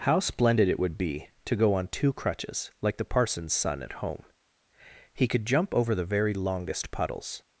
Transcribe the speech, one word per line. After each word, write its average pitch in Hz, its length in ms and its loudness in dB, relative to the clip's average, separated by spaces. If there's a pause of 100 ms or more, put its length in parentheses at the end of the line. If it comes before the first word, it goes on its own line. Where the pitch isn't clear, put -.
How 156 140 4
splendid 117 480 4
it 90 120 2
would 87 180 0
be 76 320 -2 (160)
to - 100 0
go 104 200 4
on 92 120 -2
two - 240 0
crutches - 600 -6 (100)
like 107 160 0
the 107 80 -4
parson's 87 480 0
son 71 300 -2
at - 180 -10
home! 87 220 -6 (880)
He 127 140 2
could 113 180 0
jump 143 300 0
over 117 180 2
the 87 120 0
very 104 280 2
longest 92 560 -2
puddles. - 540 -6 (160)